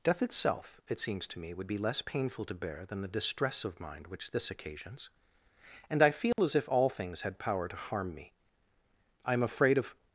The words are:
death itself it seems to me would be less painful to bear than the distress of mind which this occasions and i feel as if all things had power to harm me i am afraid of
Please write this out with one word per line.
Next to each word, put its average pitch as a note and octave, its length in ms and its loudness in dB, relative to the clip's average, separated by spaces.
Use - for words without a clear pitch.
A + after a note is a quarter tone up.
death F3 200 4
itself - 640 0
it A#2 120 -2
seems G2 280 0
to - 120 -8
me E2+ 140 -8
would F#2+ 160 -6
be G#2 100 -2
less G#2+ 240 0
painful C3 460 -2
to G2+ 80 -6
bear F2 340 -6
than G2 140 -6
the G2 60 -6
distress A2+ 580 0
of F#2 140 -6
mind D2+ 280 -10
which F#2 220 -8
this - 220 -2
occasions F#2+ 580 -12
and D3+ 140 6
i D3 80 10
feel A#3 320 2
as D3+ 120 2
if C#3+ 140 4
all C3 200 4
things F2+ 340 -4
had F#2+ 160 -4
power F#2 320 -2
to - 80 -8
harm F#2 360 -4
me - 200 -14
i B2+ 100 0
am B2 100 4
afraid C3 340 4
of - 180 -2